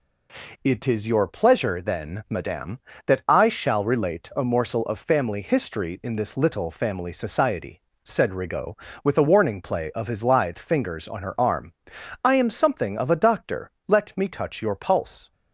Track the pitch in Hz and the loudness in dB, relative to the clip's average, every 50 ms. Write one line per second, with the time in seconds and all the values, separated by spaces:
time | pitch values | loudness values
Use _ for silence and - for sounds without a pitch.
0 | _ _ _ _ _ _ - - - - - _ _ 139 127 107 - 131 120 110 | _ _ _ _ _ _ -18 -18 -18 -18 -20 _ _ 0 0 2 0 0 0 0
1 | 104 110 113 107 101 - - - - 233 - - - 110 87 90 90 107 92 82 | 0 2 2 2 2 2 0 4 6 6 6 6 2 -2 -2 -2 -4 -4 -4 -4
2 | 76 76 87 107 - _ 110 92 82 95 87 71 65 82 107 - _ - - - | -6 -8 -10 -10 -8 _ -6 -4 -4 -4 -6 -6 -6 -10 -12 -12 _ -20 -20 -10
3 | _ - 139 - _ - 147 180 214 233 - - - 135 113 104 98 110 127 120 | _ 2 2 2 _ 4 6 6 6 4 2 0 -2 0 0 0 2 0 0 0
4 | 101 90 82 85 - - - 147 131 123 120 120 120 - - 117 110 - 107 - | 0 -2 -4 -6 -12 -6 -4 -2 0 2 2 0 0 0 -2 -2 -2 -2 -4 -6
5 | - - 160 147 131 110 104 101 98 - 247 262 - - - 110 92 82 90 - | 0 0 0 0 2 -2 -4 -6 -2 0 0 0 0 -4 -6 -4 -4 -4 -6 -6
6 | - 123 113 107 107 95 - 135 143 160 - 104 87 82 - - - 110 98 92 | -6 -6 -4 -4 -4 -4 0 0 0 0 0 -2 -6 -6 -4 -4 -4 -2 -2 -4
7 | 87 87 85 - - 101 - - 139 127 101 80 - 67 80 _ _ _ _ _ | -6 -6 -6 -6 -6 -2 0 2 2 2 0 -4 -8 -12 -16 _ _ _ _ _
8 | _ - - - 135 107 95 92 92 85 87 73 65 73 - - - - - - | _ -4 2 2 2 2 0 -6 -6 -4 -4 -6 -6 -8 -12 -14 -18 -18 -18 -2
9 | _ 143 139 160 147 147 180 208 196 131 104 95 - - 107 87 80 76 - 110 | _ 2 4 4 6 6 6 6 6 2 -2 -6 -6 -6 -4 -4 -4 -4 -6 -6
10 | 110 110 117 101 113 123 131 127 101 87 85 - - - 170 147 110 92 82 80 | -4 -4 -4 -2 2 4 4 4 2 0 -6 -10 -4 -2 0 0 0 -2 -6 -8
11 | - - 107 90 92 95 - - 123 117 87 69 60 - _ _ _ - - - | -8 -10 -10 -8 -8 -6 -2 0 2 2 2 -2 -6 -12 _ _ _ -20 -18 -18
12 | - - - _ - 254 269 269 247 233 - - - 311 269 - 123 101 101 107 | -16 -16 -12 _ 0 2 4 4 2 0 2 2 2 2 2 0 -2 -2 -2 -2
13 | 123 135 170 160 - 226 220 - _ - 85 62 - - _ _ _ - 202 208 | 0 0 2 4 4 2 2 2 _ -6 -6 -6 -6 -12 _ _ _ 2 2 2
14 | 208 - - - 196 190 - - 101 82 - - 110 107 98 - - - 190 165 | 2 -2 -4 -4 -4 -4 -4 -6 -8 -6 -6 -4 -4 -4 -4 -4 0 0 0 0
15 | - - - - - _ _ _ _ _ | 0 -4 -14 -16 -16 _ _ _ _ _